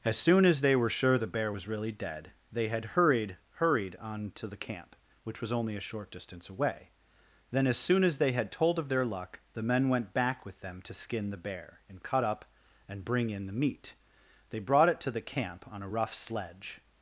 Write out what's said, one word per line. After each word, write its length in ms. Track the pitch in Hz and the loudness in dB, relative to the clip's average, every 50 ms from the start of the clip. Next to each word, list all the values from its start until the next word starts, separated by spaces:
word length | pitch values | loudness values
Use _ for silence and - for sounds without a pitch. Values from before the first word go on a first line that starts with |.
| _ | _
As 140 | 117 107 | 0 0
soon 280 | - - 165 180 190 190 | 4 6 6 6 8 8
as 160 | 180 160 135 | 6 6 6
they 140 | 139 139 135 | 4 4 6
were 140 | 127 117 113 | 6 4 2
sure 300 | - - - 131 131 120 | 2 2 4 4 4 4
the 80 | 113 | 2
bear 260 | 87 85 110 110 107 | -2 -2 -2 -2 -2
was 160 | 101 101 90 | -4 -6 -4
really 240 | 104 110 107 107 113 | -4 -4 -2 -4 -4
dead, 400 | 107 104 104 85 78 78 76 82 - _ _ _ 101 | -4 -4 -6 -6 -6 -8 -12 -14 -20 _ _ _ -2
they 160 | 117 113 107 | -2 0 0
had 260 | 113 113 117 113 - | 0 -4 -4 -2 2
hurried 400 | 180 175 165 135 117 107 98 92 - _ _ _ | 4 4 6 4 4 0 -4 -8 -14 _ _ _
hurried 420 | - 165 165 147 113 98 92 87 - | 0 2 2 2 2 0 -4 -8 -10
on 320 | 107 110 107 107 104 101 - | -8 -8 -6 -6 -6 -8 -8
to 120 | - - | -8 -10
the 100 | 101 101 | -10 -8
camp, 380 | - - - 107 87 - _ - _ _ _ _ _ _ | -10 -10 -10 -10 -10 -12 _ -20 _ _ _ _ _ _
which 160 | 113 110 - | -10 -8 -6
was 100 | 120 104 | -4 -2
only 240 | 120 120 113 110 107 | -2 -2 -2 -4 -6
a 60 | 101 | -6
short 280 | - - - 107 101 - | -8 -8 -10 -10 -10 -10
distance 400 | - - - - 90 87 - - | -14 -16 -14 -14 -14 -14 -14 -14
away. 420 | 98 107 143 127 - - - _ _ _ _ _ _ _ _ _ _ _ _ _ | -4 0 0 0 0 -4 -14 _ _ _ _ _ _ _ _ _ _ _ _ _
Then, 160 | 123 131 135 | 0 2 4
as 100 | 131 120 | 4 2
soon 280 | - - - 180 190 190 | 2 2 2 4 4 4
as 120 | 180 147 | 2 4
they 140 | 135 151 135 | 2 2 2
had 200 | 123 123 110 101 | 2 0 -2 -4
told 280 | - - 160 170 175 165 | 0 2 2 2 2 0
of 80 | 151 | -2
their 180 | 135 135 131 127 | 0 0 0 2
luck, 360 | 120 104 92 92 - - - _ _ _ | 0 -2 -4 -6 -10 -14 -20 _ _ _
the 80 | 113 110 | -4 0
men 260 | 117 123 127 135 131 | 2 2 4 4 4
went 240 | 127 123 113 90 - | 2 2 0 0 0
back 320 | 131 123 123 127 - - | 0 2 2 0 -4 -10
with 160 | 101 - - | -14 -14 -10
them 200 | - 95 90 92 - | -12 -10 -10 -10 -12
to 100 | - 98 | -10 -10
skin 380 | - - - 120 110 101 101 | -10 -6 -4 -2 -2 -2 -2
the 60 | 101 | -4
bear 440 | 90 82 104 95 90 80 - - - _ - | -6 -6 -8 -8 -8 -12 -16 -20 -20 _ -20
and 120 | 98 90 | -18 -16
cut 220 | - - - 131 120 | -6 -2 0 0 2
up 220 | 107 107 - - _ _ _ _ _ _ _ _ | 0 -2 -4 -8 _ _ _ _ _ _ _ _
and 160 | - 101 101 90 | -10 -10 -8 -4
bring 260 | 107 120 123 120 113 | -2 0 0 0 0
in 160 | 104 98 98 | -2 -4 -6
the 80 | 98 98 | -6 -2
meat. 420 | 117 147 139 - - - - - _ _ _ _ _ _ _ _ _ _ _ | 0 -2 -2 -2 -4 -16 -20 -20 _ _ _ _ _ _ _ _ _ _ _
They 80 | - 110 | -10 -8
brought 280 | 98 104 139 143 165 | -2 2 4 6 6
it 140 | 180 151 - | 6 4 0
to 100 | - 139 | -4 -4
the 100 | 110 113 | -4 -4
camp 440 | - - - 143 117 90 87 95 - 127 | -8 -4 -6 -4 -4 -4 -8 -12 -16 -14
on 140 | 107 98 98 | -12 -10 -8
a 60 | |
rough 260 | 98 104 113 113 - - | -6 -2 -2 -2 -4 -4
sledge. 680 | - - - 113 110 95 85 87 95 - - - - _ _ _ _ | -10 -8 -6 -6 -6 -6 -8 -12 -14 -14 -16 -16 -16 _ _ _ _